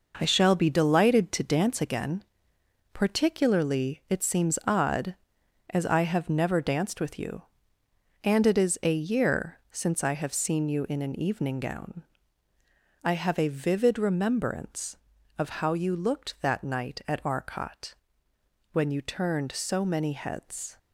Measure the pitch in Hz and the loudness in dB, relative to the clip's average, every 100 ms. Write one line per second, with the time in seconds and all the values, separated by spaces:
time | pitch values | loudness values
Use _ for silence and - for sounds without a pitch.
0 | _ - 160 - 190 185 165 156 156 160 | _ -4 0 6 6 6 4 4 4 6
1 | 220 240 175 - 143 147 214 - 151 117 | 6 6 2 -4 0 2 2 0 -4 -2
2 | 127 185 - _ _ _ _ _ _ - | -4 -6 -8 _ _ _ _ _ _ -2
3 | 196 - 320 320 269 190 147 135 131 151 | -2 2 0 2 2 4 2 0 -2 -4
4 | _ 190 - 180 170 - - 202 143 73 | _ -4 0 2 2 0 0 2 2 0
5 | 185 - _ _ _ _ - 180 170 160 | -4 -10 _ _ _ _ -4 -2 2 0
6 | 170 175 160 156 170 180 151 139 202 - | 2 0 0 0 2 0 0 -2 -2 -4
7 | 151 - - - _ _ _ _ _ _ | -8 -6 -10 -10 _ _ _ _ _ _
8 | _ _ 202 214 220 196 185 - 165 160 | _ _ 2 4 4 4 2 0 0 0
9 | 156 240 214 - 160 - _ - 175 165 | -2 0 2 0 -4 -14 _ -4 -2 0
10 | 143 147 147 - - 156 151 147 - 143 | -2 -4 -4 -4 -2 0 0 -2 -2 -4
11 | 139 - 170 214 139 131 127 - - 170 | -4 -4 -4 -2 -4 -2 -6 -8 -12 -16
12 | - _ _ _ _ _ _ _ _ _ | -20 _ _ _ _ _ _ _ _ _
13 | 170 175 175 170 156 139 170 190 240 220 | -4 -2 -2 0 -2 -2 -2 2 2 2
14 | 208 180 208 247 143 - - - - - | 0 0 0 0 -2 -6 -10 -12 -12 -14
15 | _ _ _ - 151 - 156 170 180 175 | _ _ _ -8 -6 -2 -2 0 -2 -2
16 | 190 285 - - 143 123 139 127 123 - | -2 -4 -8 -4 -2 -2 -4 -6 -6 -10
17 | - 147 143 131 - - - - - - | -6 -4 -2 -4 -6 -8 -10 -10 -18 -18
18 | _ _ _ _ _ _ _ 165 147 143 | _ _ _ _ _ _ _ -2 0 -2
19 | - - 180 156 139 - - 185 190 160 | -6 -4 -2 -2 -4 -6 -4 -2 -2 -2
20 | 156 143 - - _ - - - _ | -2 -4 -8 -8 _ -14 -14 -16 _